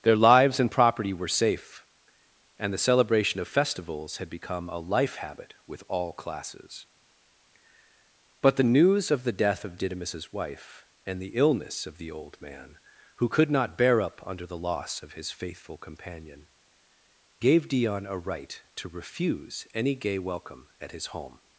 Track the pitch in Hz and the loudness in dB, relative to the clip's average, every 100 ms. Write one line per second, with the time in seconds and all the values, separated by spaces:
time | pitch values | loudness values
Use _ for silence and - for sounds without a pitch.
0 | 110 110 110 127 139 127 123 - 120 - | 6 8 10 10 8 4 2 6 4 4
1 | 98 90 87 - 113 90 - - _ _ | -4 -4 -4 2 2 0 -6 -20 _ _
2 | _ _ _ _ _ _ 104 95 - 127 | _ _ _ _ _ _ -4 0 2 4
3 | 113 110 104 95 90 - 143 - 85 76 | 4 2 2 -4 -2 0 0 -4 -8 -8
4 | 78 - 87 85 - 90 87 85 85 107 | -8 -10 -10 -10 -8 -6 -6 -8 -2 0
5 | 135 - 78 73 - - - 73 - 92 | 0 -4 -10 -12 -16 -20 -14 -14 -4 -4
6 | 87 - - 78 - - - - - _ | -4 -8 -10 -8 -10 -16 -18 -20 -20 _
7 | _ _ _ _ _ _ _ _ _ _ | _ _ _ _ _ _ _ _ _ _
8 | _ _ _ _ 139 135 127 127 180 202 | _ _ _ _ 4 6 4 6 6 4
9 | 190 135 123 98 104 98 98 90 95 90 | 0 0 0 2 0 0 -8 -4 -4 -4
10 | 87 82 - 101 80 69 - - _ _ | -8 -10 -10 -6 -6 -8 -16 -20 _ _
11 | - 92 95 117 151 117 - - 90 80 | -8 -8 -6 2 4 4 -4 -10 -12 -12
12 | 82 78 73 - 73 67 69 73 _ - | -12 -10 -12 -14 -16 -16 -18 -20 _ -20
13 | _ - 120 - 151 143 117 90 127 117 | _ -2 0 2 2 2 0 2 4 4
14 | 90 - 92 90 87 87 87 82 - - | 0 -6 -12 -10 -8 -6 -4 -4 -6 -12
15 | 76 - 78 - 90 87 - 80 - 78 | -12 -14 -14 -10 -10 -12 -16 -16 -16 -14
16 | 92 82 78 71 76 _ _ _ _ _ | -14 -14 -16 -20 -20 _ _ _ _ _
17 | _ _ _ _ 123 165 - 135 113 101 | _ _ _ _ 4 4 2 0 0 -2
18 | 98 95 90 80 69 - _ - 87 85 | -4 -6 -4 -8 -8 -16 _ -14 -12 -12
19 | - - 175 90 - - - 113 127 139 | -12 -4 -2 -2 -8 -14 -10 -4 -2 -2
20 | 101 98 92 87 - 64 69 _ 73 85 | -4 -4 -4 -6 -10 -20 -20 _ -14 -12
21 | - 85 69 64 _ | -10 -10 -12 -16 _